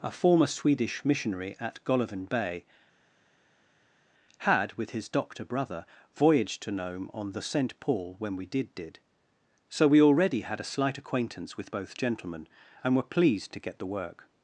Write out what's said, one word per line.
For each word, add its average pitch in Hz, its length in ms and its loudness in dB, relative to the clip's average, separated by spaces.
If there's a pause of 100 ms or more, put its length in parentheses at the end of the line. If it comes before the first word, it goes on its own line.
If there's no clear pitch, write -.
a 117 80 -4
former 170 360 6
Swedish 131 580 0
missionary 98 540 -2
at 113 260 -8
Golovin 110 420 -2
Bay, 92 380 -4 (1800)
had, 104 340 2
with 113 160 -6
his 110 180 -6
doctor - 360 -4
brother, 120 400 -6 (280)
voyaged 156 500 2
to 113 80 -8
Nome 92 420 -6
on 101 200 -6
the 98 100 -6
"Saint 135 380 -4
Paul" 92 380 -2
when 101 180 -6
we 92 100 -8
did 131 280 -6
did, 82 240 -12 (680)
so 156 200 4
we 151 120 8
already 147 420 6
had - 180 -8
a - 40 -8
slight 135 340 -2
acquaintance - 580 -6
with - 160 -10
both 98 260 -8
gentlemen 90 500 -4 (360)
and 131 120 2
were 131 80 2
pleased 135 500 0
to 104 60 -12
get - 200 -10
the 95 80 -8
work. 92 420 -8 (160)